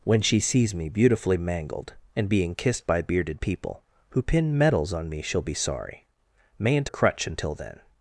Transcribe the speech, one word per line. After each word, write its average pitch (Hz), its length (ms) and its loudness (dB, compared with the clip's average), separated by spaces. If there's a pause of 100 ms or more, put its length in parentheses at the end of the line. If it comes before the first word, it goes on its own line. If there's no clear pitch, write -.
When 107 180 4
she 107 180 2
sees 113 340 2
me 82 160 -6
beautifully 101 480 4
mangled 85 560 -6 (220)
and 104 120 0
being 90 280 2
kissed - 320 -2
by 85 160 2
bearded 80 400 -2
people - 420 -6 (280)
who 127 120 0
pin 156 340 0
medals 104 360 2
on 80 160 -6
me 76 120 -6
she'll - 220 -2
be 73 120 -6
sorry. 53 500 -6 (520)
Mayn't 139 340 0
a - 40 -8
crutch - 380 0
until 78 280 -4
then?" 50 240 -14 (220)